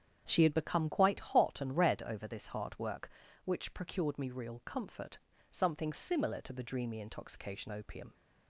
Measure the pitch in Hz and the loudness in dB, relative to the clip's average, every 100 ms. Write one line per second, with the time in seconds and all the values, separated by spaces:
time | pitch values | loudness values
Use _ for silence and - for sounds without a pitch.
0 | _ _ - - 160 151 - - 156 - | _ _ 0 6 6 6 0 0 0 4
1 | 196 - - 254 180 - 135 139 170 104 | 4 4 4 4 4 0 -2 4 4 4
2 | 117 107 107 113 - 110 113 - 113 - | -2 -6 -6 -6 -4 -4 -6 -4 -4 -4
3 | - - - - - 180 - - 175 - | -10 -16 -20 -12 -4 -4 -4 -8 -6 0
4 | 151 139 131 127 117 120 - 262 208 - | 0 0 -4 -4 -6 -8 -6 -6 -6 -8
5 | - - _ _ _ - 185 151 156 - | -10 -10 _ _ _ 0 0 2 0 2
6 | - 339 135 107 - 127 120 127 120 110 | 2 2 2 0 -6 -6 -2 -2 -2 -4
7 | 107 - - - - 101 - 104 - - | -6 -8 -6 -6 -4 -8 -6 -8 -8 -10
8 | - _ _ _ | -12 _ _ _